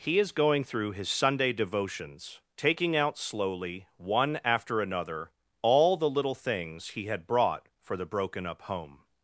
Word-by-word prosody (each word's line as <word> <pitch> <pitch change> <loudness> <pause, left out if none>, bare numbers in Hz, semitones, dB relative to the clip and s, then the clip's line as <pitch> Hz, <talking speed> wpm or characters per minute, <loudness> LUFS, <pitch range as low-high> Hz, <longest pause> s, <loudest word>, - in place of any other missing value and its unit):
He 160 +6 +2
is 205 -3 +4
going 150 -2 +3
through 110 -5 -4
his 100 -2 -6
Sunday 135 -2 +3
devotions, 100 -9 -5 0.2
taking 165 +2 +2
out 145 0 +2
slowly, 95 -3 -4
one 130 - +1
after 115 -1 +2
another, 90 -5 -4 0.3
all 150 +11 +6
the 155 -2 +2
little 140 -1 0
things 85 -10 -5
he 105 -2 -7
had 95 -7 -5
brought 120 0 +2
for - - -6
the 90 - -5
broken 95 -2 -4
up 85 - -8
home. 80 -8 -8
110 Hz, 160 wpm, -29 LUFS, 90-140 Hz, 0.3 s, all